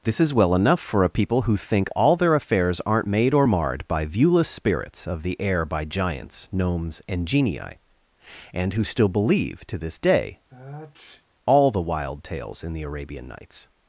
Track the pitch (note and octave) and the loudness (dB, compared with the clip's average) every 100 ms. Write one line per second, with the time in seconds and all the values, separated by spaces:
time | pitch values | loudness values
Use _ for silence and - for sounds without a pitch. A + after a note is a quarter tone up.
0 | A2+ A2 D#3+ C3 F2+ F2+ G#2+ F3 - G#2 | -2 2 2 4 4 4 4 2 0 2
1 | F2+ - G2+ A#2+ A#2+ G#2 - G#2 F#2+ - | 2 2 0 0 0 -2 0 0 0 2
2 | A#2 E3+ F3 D3+ - G#2 F2+ F2 - A2 | 2 4 2 2 2 2 2 0 0 0
3 | G#2 G#2 B2 D3 C3+ F#2 D2 C2 - D#2+ | 0 2 4 4 4 2 0 -4 -4 -4
4 | D#2 F#2+ D#3+ E3+ D#3 - A2 D#2 - - | -2 2 4 4 0 -2 -2 -2 -4 -8
5 | - E2+ E2+ - G2 F2+ D#2 E2 D#2 F#2+ | -6 -4 -4 -4 -2 -2 -2 -4 -4 -4
6 | F#2 C#2 A1 - - F#2+ F#2 F2 E2 - | -4 -4 -10 -12 -6 -2 0 -2 -4 -8
7 | - F2+ E2+ C#3 B2+ C2 G1+ - _ _ | -6 -6 0 0 0 -2 -10 -16 _ _
8 | _ _ - - - - F#2 G#2 G#2+ - | _ _ -20 -20 -10 -4 -2 0 -2 2
9 | G#2 G2 A2 G3 F#2 - - - D#2+ - | 2 2 2 2 0 -8 -10 -8 -6 -2
10 | F3+ D#3+ G#1 - _ B2+ C3+ D3 D3+ - | 2 2 0 -12 _ -20 -16 -14 -16 -20
11 | - - _ _ - C#3 C#3 G#2+ E2 D#2+ | -20 -20 _ _ 2 4 6 2 -2 -4
12 | C#2 D2 - D#2 G#1+ - E2+ D#2+ D2+ D2 | -4 -10 -10 -10 -8 -8 -8 -6 -6 -8
13 | C#2 - - - - - - _ | -10 -12 -12 -16 -12 -12 -12 _